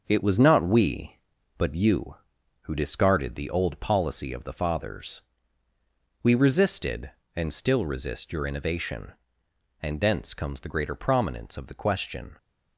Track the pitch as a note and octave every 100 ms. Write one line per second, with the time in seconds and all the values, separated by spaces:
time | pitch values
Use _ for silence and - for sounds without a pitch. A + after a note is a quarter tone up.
0 | - G#2 G2+ F#2+ C#3 C#3 E2+ A#2 E2+ A#1
1 | - _ _ _ _ _ E2 D#2+ G#2+ D#2+
2 | - - _ _ _ _ - D2+ D2 -
3 | F#2+ F#2 B1+ B1 C#2+ F2+ F#2 - - G2+
4 | D#2+ - C2+ B1+ - - E2+ E2 G#1 G1+
5 | - - _ _ _ _ _ _ _ _
6 | _ _ A#2+ A#2+ C#3 C#3 G3 - C#2 A#1
7 | A#1+ _ _ - D#2+ - - C3 D#2+ C2
8 | C2 A#1 - D#2+ C#2+ C#2+ D#2+ E2+ - A1
9 | G1+ - _ _ _ _ _ _ D2+ D2+
10 | G#2+ F2 - - C#2+ C#2+ E2 E2 D2+ C#2
11 | - C3 F#2 A#1 G#1+ - C2+ - G#2+ F#2+
12 | - C2 - - _ _ _